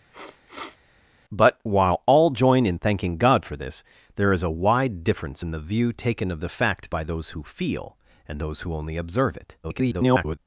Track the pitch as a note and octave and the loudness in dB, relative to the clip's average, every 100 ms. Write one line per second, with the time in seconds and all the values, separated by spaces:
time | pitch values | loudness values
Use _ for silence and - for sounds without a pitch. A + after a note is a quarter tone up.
0 | _ - - _ _ - - - _ _ | _ -20 -20 _ _ -14 -14 -16 _ _
1 | _ _ _ G2+ A2 - A2+ G2 F#2 F2 | _ _ _ 4 4 4 0 4 4 4
2 | - C#3+ E3 A#2+ C3 B2+ A2+ F2 G#2+ G2 | 4 6 6 4 4 4 2 0 -2 0
3 | F2+ E2 A#2+ A#2+ - C#2+ C2 - _ _ | -2 2 4 2 0 -10 -10 -12 _ _
4 | _ - G2+ F#2+ F2 E2 G2 A#2+ C3+ F#2 | _ 0 2 2 0 0 2 2 0 -2
5 | E2+ G2+ D#2+ D#2+ E2+ D#2+ D#2 A2 A#2+ A#2 | -2 -2 -6 -6 -6 -6 -4 -2 -2 -2
6 | B2 A2+ F#2 E2 E2+ - A#2+ F2 - E2 | -4 -2 -4 -4 -6 -2 -2 -2 -6 -6
7 | D#2+ E2 D#2 D#2+ - - E3 E2 - _ | -4 -6 -6 -12 -14 -6 -4 -4 -8 _
8 | _ _ - D2+ D#2 D2+ F2+ D#2+ D#2 E2 | _ _ -12 -6 -6 -6 -6 -6 -6 -6
9 | E2+ G2+ C3 D#2 - - D#2+ - C3 A2+ | -4 -2 -2 -4 -18 -14 -10 -4 -2 0
10 | B2+ B2 D#2 D#2 | 2 2 0 -8